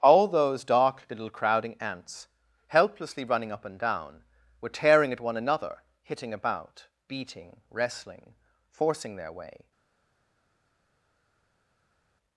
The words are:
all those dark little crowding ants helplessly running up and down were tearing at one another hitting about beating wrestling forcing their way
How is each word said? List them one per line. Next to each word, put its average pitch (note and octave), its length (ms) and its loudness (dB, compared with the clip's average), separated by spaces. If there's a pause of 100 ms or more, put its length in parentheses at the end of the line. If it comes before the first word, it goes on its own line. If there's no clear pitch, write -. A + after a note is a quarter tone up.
all F3 240 8
those D3 360 0
dark B2+ 480 2
little A2 180 -10
crowding A2 500 -2
ants F#2+ 480 -10 (420)
helplessly E3 540 0
running A#2 280 -2
up G#2 140 -12
and F#2+ 120 -14
down E2+ 460 -4 (380)
were A#2 80 -8
tearing D3+ 420 4
at A#2 80 -8
one A#2 160 -4
another B2 480 -4 (200)
hitting A#2+ 300 -10
about G2 520 -6 (220)
beating A2 540 -14 (100)
wrestling - 640 -6 (340)
forcing D3+ 460 -2
their E2 160 -10
way E2+ 340 -18 (2750)